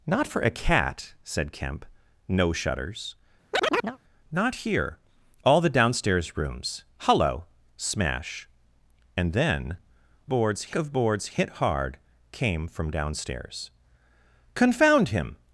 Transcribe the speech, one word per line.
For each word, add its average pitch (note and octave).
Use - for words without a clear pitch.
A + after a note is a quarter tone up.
"Not F3
for -
a A#2
cat," -
said D2
Kemp. C#2
"No F#2
shutters?" C2+
"Not G#3+
here. C#3
All D3
the E3
downstairs A#2
rooms, C2
Hullo!" E2
Smash, -
and F2
then F2
boards A2
of D3+
boards A2+
hit F#3
hard C#2
came E2
from D#2
downstairs. D2+
"Confound B3+
him!" C#2